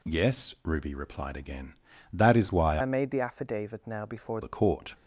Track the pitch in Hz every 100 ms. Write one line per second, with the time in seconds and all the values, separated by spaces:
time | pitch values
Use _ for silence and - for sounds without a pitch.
0 | - 80 107 127 - - - 78 71 69
1 | 71 - 69 69 67 67 67 _ _ -
2 | - 90 110 117 95 90 80 78 131 131
3 | 135 135 120 - - 110 104 107 - 107
4 | 107 113 - 113 - - 107 78 - -